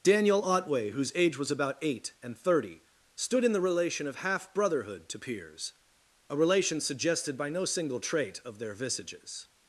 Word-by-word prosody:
Daniel 205 +1 +6
Otway, 185 - +1
whose 135 +3 -2
age 170 -5 +4
was 145 0 -2
about 140 -1 0
eight 145 -9 -3
and 120 -1 -9
thirty, 115 - +1 0.3
stood 250 +1 +1
in 240 - +6
the 200 -3 +2
relation 175 -4 +1
of 135 - -7
half 190 0 -2
brotherhood 105 - -1
to - - -6
Piers, - - -8 0.6
a 145 - -5
relation 165 0 +4
suggested 150 +1 0
by 145 0 -3
no 180 +5 -2
single 155 -9 -1
trait 90 -3 -1
of 115 -4 -13
their 110 -3 -7
visages. 100 - -6
155 Hz, 175 wpm, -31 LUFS, 135-185 Hz, 0.6 s, Daniel